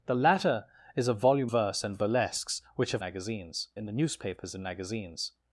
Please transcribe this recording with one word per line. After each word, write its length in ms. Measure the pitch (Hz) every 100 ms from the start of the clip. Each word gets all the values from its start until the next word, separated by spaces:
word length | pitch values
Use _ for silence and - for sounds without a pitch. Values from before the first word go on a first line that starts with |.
| -
The 80 |
latter 500 | 123 147 190 180 113 - _ - -
is 140 | 123
a 100 | 110
volume 320 | 123 139 123
verse 340 | 117 104 98
and 140 | 104 95
burlesques 640 | 104 123 101 - - - _ -
which 160 | 127
have 120 | 123
magazines 720 | 110 95 95 113 85 - -
in 120 | -
the 80 | 107
newspapers 640 | 113 156 - 98 90 90
and 80 | 95
magazines. 720 | 95 90 92 113 92 82 - _ _